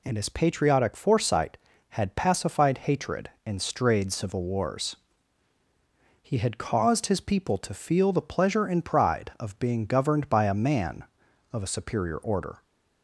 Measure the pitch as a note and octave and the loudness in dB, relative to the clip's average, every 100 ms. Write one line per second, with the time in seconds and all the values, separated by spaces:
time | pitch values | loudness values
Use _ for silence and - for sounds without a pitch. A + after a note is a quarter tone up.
0 | - A2 - - E3 - D3 C3+ A2+ - | -4 -4 -4 0 0 2 4 4 2 0
1 | - G#3+ - D#2+ D#2 - _ _ _ - | 2 2 4 0 0 -8 _ _ _ -4
2 | G2 - F#3 F#3 E3 - C#3+ B2+ - C#3 | -4 0 0 0 0 2 2 2 -2 -2
3 | - D2+ - _ - G2 - - B2 G#2+ | -2 -8 -10 _ -8 -6 -6 0 2 4
4 | F#2+ - G2 F#2+ F2+ G2 D#2+ G1+ - - | 2 -4 -4 -4 -4 -2 -4 -4 -8 -10
5 | _ _ _ _ _ _ _ _ _ _ | _ _ _ _ _ _ _ _ _ _
6 | _ _ _ B2 B2 - - A#2 A2+ A#3 | _ _ _ -2 -2 -4 -2 2 4 2
7 | - G2 - G2 - G2 - F#2+ - E3+ | 0 -2 0 -2 0 -4 -4 -14 -2 2
8 | G3 F3 - - F#3+ G#3+ G#3 F3+ - D3 | 2 0 -2 0 2 2 0 -2 2 2
9 | F#2+ D#2 - - A2 - B2 A#2 G#2 C3 | 4 0 -8 -10 -12 -4 -2 -2 2 2
10 | C#3 D3+ C3+ A2 G#2+ G2 B2 C#3 E2 A1 | 2 0 2 2 2 2 0 0 -2 -8
11 | - _ _ _ _ A#2 G2 - - A2 | -16 _ _ _ _ -8 -6 -8 -4 -4
12 | F2 D#2 A2+ G2 - - _ _ _ _ | -2 -4 -2 -2 -4 -14 _ _ _ _